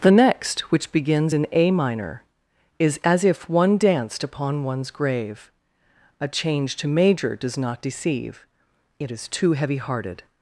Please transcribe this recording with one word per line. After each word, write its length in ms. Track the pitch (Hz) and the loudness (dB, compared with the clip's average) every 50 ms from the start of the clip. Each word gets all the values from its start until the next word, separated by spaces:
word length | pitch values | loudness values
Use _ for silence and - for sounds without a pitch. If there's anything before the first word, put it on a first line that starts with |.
The 80 | - 190 | 8 8
next, 600 | 196 220 254 254 - - - - - - - - | 8 8 6 6 2 0 -6 -8 -8 -8 -4 -2
which 200 | 170 156 - - | -2 -2 -2 -2
begins 440 | - 160 139 151 156 151 156 160 | -4 -2 0 2 0 2 2 2
in 160 | 156 147 147 - | 2 0 0 0
A 220 | - 170 165 180 | 2 2 2 4
minor, 500 | 190 180 143 123 117 110 101 82 - - _ _ _ _ _ _ _ _ _ _ _ _ | 2 2 0 0 -2 -4 -6 -8 -10 -12 _ _ _ _ _ _ _ _ _ _ _ _
is 220 | 165 151 143 - | 0 0 0 0
as 220 | - 170 175 180 185 | 2 2 2 4 4
if 240 | 196 165 - - - | 2 2 2 -4 -2
one 300 | 165 170 180 190 208 196 | 2 2 4 4 4 4
danced 440 | 208 202 180 139 117 107 - - | 4 2 2 2 -2 -6 -6 -8
upon 400 | - 135 - 139 139 139 143 147 | -8 -8 -6 -6 -4 -4 -2 -4
one's 300 | 139 131 131 131 131 - | -4 -4 -4 -6 -6 -8
grave; 580 | - - 147 139 127 123 110 104 110 - - _ _ _ _ _ _ _ _ _ _ _ _ _ _ _ | -6 -4 -2 -2 -2 -2 -4 -6 -10 -14 -16 _ _ _ _ _ _ _ _ _ _ _ _ _ _ _
a 80 | 147 139 | -8 -6
change 480 | - - - 160 151 143 139 127 - | -6 -4 -2 -2 -2 0 -2 -4 -6
to 100 | - - | -6 -4
major 480 | 147 147 165 180 196 196 156 - 120 113 | -2 2 4 4 4 4 2 0 -4 -4
does 240 | 107 - 127 - 135 | -4 -6 -6 -4 -4
not 240 | 131 120 120 - | -4 -4 -6 -6
deceive, 640 | - 135 123 - - 170 143 120 117 113 - - - _ _ _ _ _ _ _ _ _ _ _ | -8 -8 -8 -4 -4 -2 -2 -2 -6 -8 -12 -14 -20 _ _ _ _ _ _ _ _ _ _ _
it 100 | 147 120 | -8 -8
is 160 | 117 110 - | -8 -10 -10
too 280 | - - - 190 175 160 | -10 -4 0 0 0 2
heavy 240 | 135 147 135 143 131 | 0 -2 -2 -4 -6
hearted. 440 | 120 - 131 117 98 95 90 - _ _ _ _ | -4 -4 -6 -4 -4 -8 -10 -12 _ _ _ _